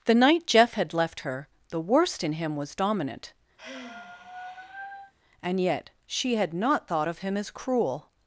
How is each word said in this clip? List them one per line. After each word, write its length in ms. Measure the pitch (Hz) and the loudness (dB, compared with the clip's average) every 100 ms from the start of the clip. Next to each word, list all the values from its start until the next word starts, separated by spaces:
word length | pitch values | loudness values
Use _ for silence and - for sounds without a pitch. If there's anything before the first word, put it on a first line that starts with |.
The 100 | - | 6
night 320 | 233 262 330 - | 6 8 6 6
Jeff 260 | 220 240 | 6 6
had 220 | - 156 | 4 -2
left 240 | 165 165 - | 0 -2 -2
her 280 | 147 131 147 _ _ | -8 -8 -10 _ _
the 100 | 165 | -8
worst 440 | 165 269 349 - | 2 4 4 0
in 100 | 160 | -4
him 220 | 160 160 | -2 -4
was 180 | 147 143 | -4 -8
dominant, 640 | - 196 214 135 104 - _ _ _ 262 262 247 233 - - 719 719 740 740 762 762 784 784 - _ _ _ | -4 -2 -2 -4 -8 -16 _ _ _ -16 -14 -14 -16 -18 -18 -16 -14 -14 -16 -16 -14 -14 -14 -20 _ _ _
and 160 | 175 185 | -4 -2
yet 320 | 180 143 - _ _ | 0 -2 -6 _ _
she 300 | - 254 226 | -6 -2 0
had 180 | 180 | 0
not 340 | 170 196 202 - | 0 0 0 0
thought 220 | 160 156 | -2 -2
of 120 | 165 | -4
him 180 | 190 202 | -4 -4
as 140 | 208 | -6
cruel. 580 | - - 254 156 127 - _ | -10 -2 0 0 -2 -10 _